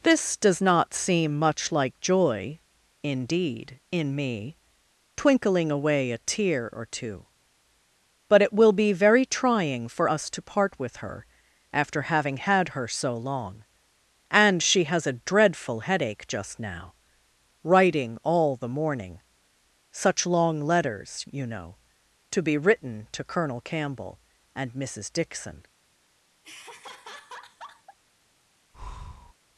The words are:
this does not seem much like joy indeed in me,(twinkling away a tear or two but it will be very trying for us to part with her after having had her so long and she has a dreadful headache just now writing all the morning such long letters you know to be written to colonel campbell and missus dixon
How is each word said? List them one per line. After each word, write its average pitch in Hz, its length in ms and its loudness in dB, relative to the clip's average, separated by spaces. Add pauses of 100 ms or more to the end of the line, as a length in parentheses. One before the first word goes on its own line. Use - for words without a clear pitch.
this - 320 2
does 190 240 2
not 180 360 2
seem 160 420 0
much 151 340 0
like 139 300 0
joy 151 580 0 (440)
indeed 131 760 -4 (120)
in 151 240 -2
me,(twinkling 156 1600 -2
away 143 400 0
a 117 60 -4
tear 156 560 -4
or 117 140 -12
two 107 400 -12 (1000)
but 202 140 8
it 202 100 4
will 214 200 8
be 208 220 2
very 214 340 6
trying 160 600 0
for 165 220 0
us - 240 -2
to - 120 -12
part - 360 -2
with 123 180 -6
her - 300 -12 (460)
after 147 300 0
having 143 340 0
had 190 320 0
her 127 180 -6
so 120 300 -4
long 113 480 -8 (680)
and 196 320 6
she - 220 4
has 160 200 -2
a 131 140 -4
dreadful 185 640 2
headache 151 480 -4
just 107 320 -8
now 90 340 -10 (680)
writing 156 580 2
all 156 320 2
the 120 140 -8
morning 123 520 -6 (680)
such - 340 0
long 170 360 2
letters 147 680 -2
you 135 180 -8
know 98 300 -10 (560)
to 190 100 0
be 151 160 0
written 139 540 0
to - 140 -10
colonel 139 360 -4
campbell 139 600 -8 (340)
and 123 220 -6
missus 123 340 -8
dixon - 540 -8 (4000)